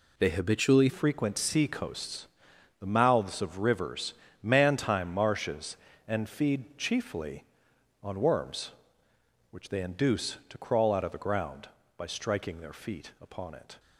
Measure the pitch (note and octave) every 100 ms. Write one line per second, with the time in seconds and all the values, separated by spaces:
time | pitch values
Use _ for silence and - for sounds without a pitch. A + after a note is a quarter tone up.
0 | _ _ F#2+ E2+ F2+ G#2+ - C3+ C3 -
1 | D3+ - A2 - - D#3 D3 - D2+ C2
2 | - - - _ - - _ _ G2 G#2+
3 | B2+ B2 F#2+ - F#2 F2+ A2 G2+ D#2 B1
4 | - - - _ G#2 C3+ C#3+ C#3+ - G2
5 | F2 F2+ G#2+ G2+ - D2+ - - - -
6 | - A2 G#2+ - D3 C#3 A2+ - - B3
7 | - F2 D2+ C#2 _ _ _ _ _ _
8 | G2+ G2 C#3+ A2+ C2 - - - _ _
9 | _ _ _ _ _ - - G2+ F2+ F2+
10 | C#3 G#2+ - - - - - A#2+ A2 G2
11 | F2+ D#2+ F#2+ G2+ D#2 C#2 - _ _ _
12 | F2 - - G#2 - E2 D#2 - - F2
13 | - _ - - F2+ C2 - - _